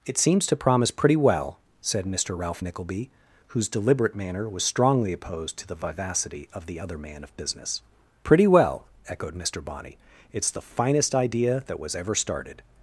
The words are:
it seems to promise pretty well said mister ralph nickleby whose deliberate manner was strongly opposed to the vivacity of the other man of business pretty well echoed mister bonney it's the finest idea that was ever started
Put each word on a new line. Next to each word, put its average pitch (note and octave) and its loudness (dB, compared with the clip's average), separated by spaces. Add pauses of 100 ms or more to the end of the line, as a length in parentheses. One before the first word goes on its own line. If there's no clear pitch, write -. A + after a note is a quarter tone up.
it - -6
seems F#3 4
to - 2
promise B2+ 4
pretty D3 4
well F#2+ 2 (200)
said F#2+ -4
mister F#2 -4
ralph E2+ -6
nickleby F#2 -8 (380)
whose A2 0
deliberate A2+ 2
manner G2 -6
was F#2 -6
strongly B2 4
opposed D#2+ -8
to - -14
the F2 -8
vivacity E2+ -6
of E2+ -12
the E2+ -10
other F2 -8
man D2 -12
of - -20
business - -8 (400)
pretty E3+ 8
well B2+ 4 (220)
echoed D#2 -8
mister F2 -8
bonney C#2+ -12 (320)
it's - -4
the - -8
finest C#3 0
idea B2 0
that D#2+ -8
was D#2 -8
ever F#2 -4
started - -6 (200)